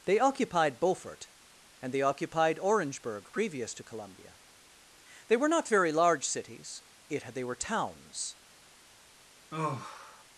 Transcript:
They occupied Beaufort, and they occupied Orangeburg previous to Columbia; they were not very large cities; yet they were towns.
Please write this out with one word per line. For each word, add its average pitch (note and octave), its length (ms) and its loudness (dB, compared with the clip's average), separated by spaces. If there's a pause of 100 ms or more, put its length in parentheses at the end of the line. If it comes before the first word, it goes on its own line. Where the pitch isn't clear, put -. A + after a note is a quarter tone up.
They G3+ 140 4
occupied F3+ 600 2
Beaufort, D#3+ 500 -2 (520)
and B2+ 120 -6
they C3+ 80 2
occupied D#3+ 580 2
Orangeburg C#3 720 -2
previous D#3 440 -4
to - 80 -14
Columbia; F#2+ 560 -16 (880)
they A3+ 100 4
were C#4+ 120 2
not D#4+ 180 2
very F#3 240 4
large E3 340 4
cities; - 580 -8 (260)
yet B2+ 260 -6
they B2+ 80 -4
were B2 120 -4
towns. G#2+ 840 -6 (2000)